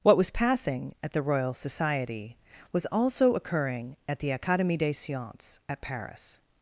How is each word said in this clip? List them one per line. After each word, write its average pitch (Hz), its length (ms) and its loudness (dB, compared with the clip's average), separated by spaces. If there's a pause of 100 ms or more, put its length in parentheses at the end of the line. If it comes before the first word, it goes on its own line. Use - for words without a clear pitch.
What 202 140 10
was - 140 4
passing 151 720 0
at - 100 -6
the 156 80 0
"Royal 135 320 0
Society" 123 840 -2 (320)
was 175 140 0
also 247 480 4
occurring 135 640 -4 (120)
at 143 120 -4
the 143 80 -4
"Académie 175 500 0
des 147 160 0
Sciences" - 640 -6 (100)
at 143 140 -8
Paris. - 580 -8 (220)